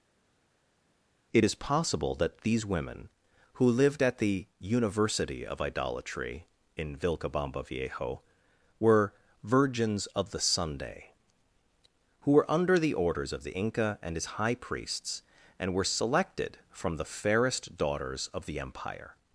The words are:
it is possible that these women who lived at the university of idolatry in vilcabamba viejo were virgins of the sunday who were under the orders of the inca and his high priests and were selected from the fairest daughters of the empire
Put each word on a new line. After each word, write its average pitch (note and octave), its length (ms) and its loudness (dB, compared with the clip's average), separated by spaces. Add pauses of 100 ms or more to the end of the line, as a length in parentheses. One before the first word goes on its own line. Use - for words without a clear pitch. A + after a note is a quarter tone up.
(1300)
it A2 120 8
is G2+ 120 4
possible F2 600 0
that E2 260 0
these A2 240 0
women D#2+ 440 -4 (460)
who B2+ 120 4
lived C#3 360 4
at B2+ 140 2
the G2+ 300 0 (120)
university G2+ 880 0
of - 160 -8
idolatry B1+ 840 -4 (280)
in D2+ 220 -6
vilcabamba C#2+ 720 -4
viejo C2 560 -6 (580)
were G#2+ 320 6 (300)
virgins A2+ 720 2
of G2 160 -2
the A#2+ 80 -6
sunday C#2 720 -2 (1080)
who C#3+ 100 0
were C#3+ 200 6
under F3 280 4
the D#3 160 2
orders D#2 360 0
of C#2 120 -8
the - 120 -8
inca G#2+ 520 0
and E2 120 -4
his - 220 -6
high A2+ 160 0
priests - 720 -8 (340)
and F#2 160 -2
were F#2 100 2
selected - 760 -2 (120)
from E2 280 -4
the D2 140 -6
fairest A2 640 0
daughters C#2+ 560 -2
of F#2 140 -8
the D2 140 -6
empire - 560 -10 (180)